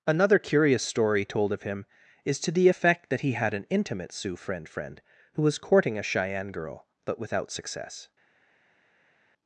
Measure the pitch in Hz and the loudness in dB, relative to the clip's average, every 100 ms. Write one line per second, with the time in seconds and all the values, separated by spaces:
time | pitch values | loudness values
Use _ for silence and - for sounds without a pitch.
0 | - 160 196 202 - 147 151 120 - - | 2 2 4 4 4 4 4 4 0 0
1 | 107 104 101 113 101 101 107 101 98 _ | 2 2 0 -2 0 -2 -6 -8 -10 _
2 | _ _ - 143 - 170 180 180 175 170 | _ _ -6 -4 -2 4 4 4 2 0
3 | _ 127 143 113 110 101 - 196 202 101 | _ -2 -2 0 -2 -2 -2 -2 -2 -6
4 | 85 - 98 87 - 90 78 - 71 80 | -8 -8 -8 -6 -6 -8 -8 -10 -10 -14
5 | _ _ _ - 151 - - 196 151 107 | _ _ _ 0 0 0 4 4 4 -4
6 | 95 107 95 98 101 90 78 64 _ _ | -2 -2 -2 -4 -6 -8 -10 -12 _ _
7 | - - 110 98 - - - - - - | -8 -6 -4 -4 -4 -10 -10 -12 -12 -16
8 | - _ _ _ _ _ _ _ _ _ | -20 _ _ _ _ _ _ _ _ _
9 | _ _ _ _ | _ _ _ _